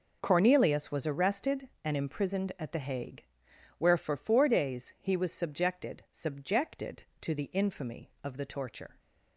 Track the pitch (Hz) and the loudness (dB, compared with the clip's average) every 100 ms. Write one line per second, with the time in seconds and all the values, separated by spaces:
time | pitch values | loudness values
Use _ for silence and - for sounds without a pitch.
0 | _ _ - 175 214 285 180 147 - 143 | _ _ 2 6 8 6 6 2 0 -2
1 | 151 143 185 196 269 277 269 _ 156 143 | -2 0 0 0 -2 -2 -6 _ -4 -2
2 | 139 - 190 190 190 - 156 156 131 127 | -2 -2 -2 -2 -4 -6 -6 -6 -4 -6
3 | - 131 _ _ _ - - _ 175 175 | -6 -12 _ _ _ -20 -20 _ 2 2
4 | - 147 - 233 294 214 139 123 - _ | 0 -4 2 4 4 2 0 -4 -8 _
5 | - 185 175 - 160 143 180 - 120 - | -2 0 0 -2 -4 0 -2 -2 -10 -10
6 | - - 156 139 - 214 320 - 110 - | -14 -6 -6 -6 -2 -2 -2 -8 -10 -10
7 | - _ - 147 143 190 202 - 123 117 | -20 _ -2 0 0 0 0 -2 -8 -8
8 | - _ - 127 139 143 127 - - _ | -16 _ -8 -6 -6 -4 -6 -8 -14 _
9 | _ _ _ | _ _ _